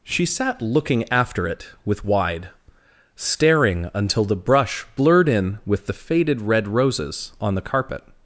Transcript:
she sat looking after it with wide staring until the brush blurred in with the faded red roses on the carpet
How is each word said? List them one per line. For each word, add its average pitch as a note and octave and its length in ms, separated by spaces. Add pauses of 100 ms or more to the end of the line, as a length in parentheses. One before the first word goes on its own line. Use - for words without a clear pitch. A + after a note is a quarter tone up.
she - 220
sat - 360
looking A#2+ 500
after B2 360
it - 220 (160)
with G#2 200
wide F2+ 440 (640)
staring B2 800
until G#2 320
the G2+ 100
brush B2 500 (100)
blurred D#3+ 340
in G2+ 360
with G2+ 200
the - 80
faded D#3 480
red G#2+ 260
roses A2 720
on G2+ 160
the F#2 60
carpet - 420 (220)